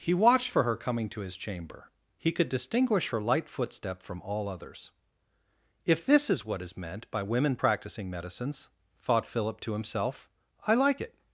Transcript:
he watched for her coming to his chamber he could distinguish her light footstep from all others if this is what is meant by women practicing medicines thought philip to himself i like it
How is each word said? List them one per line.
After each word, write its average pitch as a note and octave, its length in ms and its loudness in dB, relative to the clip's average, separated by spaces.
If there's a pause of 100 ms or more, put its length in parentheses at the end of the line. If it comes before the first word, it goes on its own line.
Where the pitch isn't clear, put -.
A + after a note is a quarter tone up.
he F3 120 4
watched A#3 340 6
for C3+ 140 4
her A#2 120 2
coming A#2 340 -2
to - 100 -8
his F#2+ 180 -6
chamber E2+ 540 -8 (260)
he E3 140 2
could D#3+ 180 0
distinguish A3+ 600 0
her A2+ 140 -2
light B2+ 280 0
footstep G2+ 520 -4
from F2+ 220 -10
all G#2 240 -4
others D#2+ 460 -10 (920)
if E3 220 2
this C#4+ 240 4
is C3 140 0
what G2 180 -4
is F2+ 140 -8
meant F#2 340 -8
by G2+ 140 -2
women B2 320 2
practicing G#2 560 0
medicines F#2 580 -8 (300)
thought A2+ 260 2
philip A2 360 -2
to A2 120 -4
himself A2 560 -4 (380)
i G#3+ 80 4
like C4+ 260 2
it - 180 -8 (160)